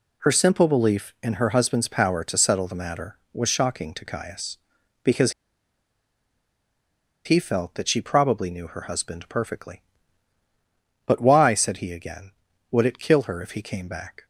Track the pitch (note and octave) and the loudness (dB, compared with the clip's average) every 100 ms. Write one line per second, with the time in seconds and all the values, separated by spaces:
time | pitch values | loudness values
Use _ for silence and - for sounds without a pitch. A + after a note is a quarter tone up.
0 | _ _ D3 - F#3 F#3+ E3 C3+ A2+ G2+ | _ _ 2 4 4 4 4 4 4 2
1 | - _ A#2+ A2 A#2 B2+ A#2+ A#2+ - - | -4 _ -6 0 2 2 2 -2 -2 0
2 | G2 F2 E2 F#2+ - G2 F2+ F#2 F2 E2+ | 0 0 -4 0 2 0 -2 -6 -8 -8
3 | F2 - _ - A#2 - B2+ - - - | -10 -14 _ -4 -2 0 -2 -2 -10 -10
4 | - D#2+ E2 F#2+ - - _ _ _ _ | -12 -12 -10 -12 -12 -14 _ _ _ _
5 | - A#2+ B2 - _ _ _ _ _ _ | 0 2 0 0 _ _ _ _ _ _
6 | _ _ _ _ _ _ _ _ _ _ | _ _ _ _ _ _ _ _ _ _
7 | _ _ - E3 - F#2+ F2 - - A#2 | _ _ 0 0 2 -4 -4 -6 -4 -4
8 | - C#3+ C#3 G#2+ F#2 F2 E2+ - - E2+ | 2 2 2 0 -4 -6 -10 -12 -8 -8
9 | - E2+ - - A2 - - F2+ _ _ | -8 -12 -6 -6 -4 -8 -12 -18 _ _
10 | _ _ _ _ _ _ _ _ _ _ | _ _ _ _ _ _ _ _ _ _
11 | - - A#2+ D3 C#3 G#2+ - F#2+ F#2+ F2 | -2 4 6 8 6 2 -2 -4 -8 -10
12 | E2+ E2 F#2+ _ _ _ _ A#2+ A#2+ - | -12 -14 -18 _ _ _ _ 0 0 -2
13 | - D3+ - F2 F2+ A2 - G2+ F2+ F2 | 4 4 4 -8 -8 -10 -8 -8 -8 -10
14 | E2+ - | -12 -20